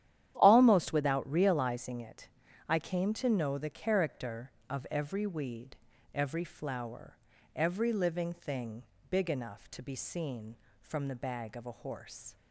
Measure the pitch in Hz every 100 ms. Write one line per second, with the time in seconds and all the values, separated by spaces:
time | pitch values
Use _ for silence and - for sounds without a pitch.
0 | _ _ _ - 196 233 254 190 - 156
1 | 143 135 - 156 196 160 127 123 - 120
2 | 113 - - _ _ - - 160 - 180
3 | 196 214 254 208 143 139 151 - - 208
4 | 156 - 127 113 131 _ _ 139 131 147
5 | 147 196 208 165 135 117 131 - - -
6 | - 139 143 160 175 - 147 127 117 120
7 | - - _ _ _ - 165 185 233 220
8 | 175 165 170 170 - 131 117 110 - _
9 | - 185 175 135 117 101 - - 143 131
10 | - 175 156 120 107 113 _ _ - 147
11 | 139 127 135 123 113 120 120 117 135 110
12 | - - - - _